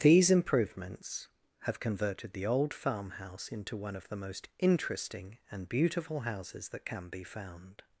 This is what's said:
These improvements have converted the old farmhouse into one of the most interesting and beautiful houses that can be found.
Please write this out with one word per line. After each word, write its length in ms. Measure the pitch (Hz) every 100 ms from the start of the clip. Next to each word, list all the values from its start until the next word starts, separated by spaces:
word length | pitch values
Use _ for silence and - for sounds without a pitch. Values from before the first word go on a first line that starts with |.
These 300 | 147 175 180
improvements 960 | 185 - 131 104 - 90 98 - - - _ _ _
have 140 | - -
converted 540 | 117 98 104 95 104
the 140 | 98 98
old 260 | 127 147
farmhouse 760 | - 139 107 98 90 95 92 -
into 280 | 110 101 107
one 180 | 101
of 120 | 98 -
the 80 |
most 340 | 104 98 92 - -
interesting 800 | 185 180 - 98 - 98 95 113 _
and 180 | 101 90
beautiful 520 | 120 170 - 156 156
houses 480 | 117 101 87 101 -
that 160 | 110
can 240 | - 104 90
be 140 | 92
found. 600 | 90 110 95 87 92 95 _ _